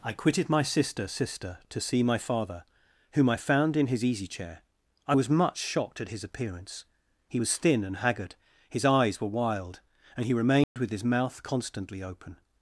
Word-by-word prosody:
I 115 -3 -4
quitted 160 - +1
my 155 -1 +4
sister 135 -8 0
sister - - -5
to - - -6
see 125 - +1
my 120 -1 +3
father, 110 -7 -4 0.5
whom 140 -4 +5
I 115 - +2
found 150 +3 +2
in 145 - +5
his 125 -3 -2
easy 120 -6 0
chair. 85 -2 -11 0.4
I 145 - +3
was 135 -1 +4
much 170 +4 +3
shocked - - -2
at - - -7
his - - -9
appearance. 100 -7 -9 0.4
He 125 - -3
was 115 - +2
thin 145 - +3
and 95 0 -7
haggard 110 -7 -1 0.3
his - - -4
eyes 130 -7 +4
were 105 - -1
wild, 100 -5 -3 0.4
and 120 - -2
he 130 - +2
remained 130 +3 +3
with 125 - -1
his 110 +1 -6
mouth 125 +1 0
constantly 100 -7 -5
open. 95 -1 -13
120 Hz, 190 wpm, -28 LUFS, 100-135 Hz, 0.5 s, whom